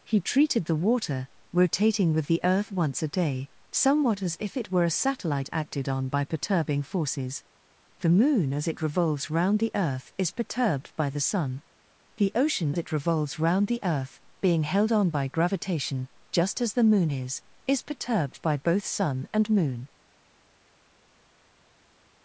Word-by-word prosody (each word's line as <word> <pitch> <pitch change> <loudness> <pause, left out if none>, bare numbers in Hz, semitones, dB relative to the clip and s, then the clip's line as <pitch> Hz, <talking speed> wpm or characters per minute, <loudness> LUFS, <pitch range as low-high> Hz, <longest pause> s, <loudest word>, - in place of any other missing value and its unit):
He 215 -2 +1
treated 265 - +2
the 165 - +1
water, 155 - 0 0.3
rotating 180 +1 +3
with 155 -2 0
the 165 0 +2
earth 190 +3 +2
once 160 -8 -1
a - - 0
day, 145 -5 -2 0.2
somewhat 270 -7 +3
as 175 -3 -2
if 210 +4 -5
it 230 -7 -5
were 180 -2 +3
a 170 - +2
satellite 165 - -1
acted 150 -3 -4
on 135 -1 -2
by 140 +1 0
perturbing 155 -1 -1
forces. 140 -3 -3 0.6
The 165 - +1
moon 195 - +4
as 145 +2 -2
it 160 - -3
revolves 155 -2 0
round 180 +7 +2
the 225 0 0
earth 140 -10 -2
is 190 -4 0
perturbed 230 - -2
by 155 -3 0
the 145 +1 -4
sun. 140 -6 -1 0.6
The 200 -2 +2
ocean 230 - +1
it 170 - -4
revolves 155 -1 -1
round 180 +5 +3
the 240 0 -1
earth 145 -8 -3 0.2
(being 170 -5 +3
held 200 +8 +2
on 205 -5 +4
by 140 -3 -1
gravitation 165 -5 -2 0.2
just 180 +8 +1
as 230 -4 0
the 245 - +3
moon 200 -7 +5
is) 130 -2 -4 0.2
is 275 -1 +2
perturbed 225 - -3
by 155 -3 +1
both 170 +7 0
sun 135 -9 -2
and 215 0 +2
moon. 140 - +1
170 Hz, 160 wpm, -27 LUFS, 145-205 Hz, 0.6 s, moon